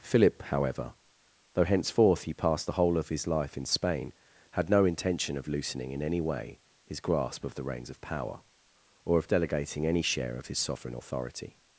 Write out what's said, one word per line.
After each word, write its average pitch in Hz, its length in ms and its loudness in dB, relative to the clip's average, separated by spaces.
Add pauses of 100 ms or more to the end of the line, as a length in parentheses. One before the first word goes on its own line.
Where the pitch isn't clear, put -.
Philip, - 420 4
however, 65 520 -2 (580)
though 92 100 4
henceforth 92 600 4
he 80 100 -6
passed 80 340 0
the 87 60 -4
whole 87 260 2
of 78 120 -2
his 78 180 -4
life 78 280 -2
in 65 100 -6
Spain, 69 460 -2 (400)
had 87 180 -2
no 101 160 6
intention 85 520 -2
of 67 100 -6
loosening 67 440 -4
in 69 100 -4
any 82 180 0
way 71 400 -4 (240)
his - 160 -10
grasp 71 440 -2
of 71 100 -8
the 69 80 -8
reins 64 280 -8
of - 120 -16
power 62 380 -6 (680)
or 85 140 4
of - 80 -4
delegating 78 580 0
any 85 160 2
share 62 340 -4
of 64 120 -12
his - 100 -8
sovereign 62 380 -6
authority. - 640 -10 (200)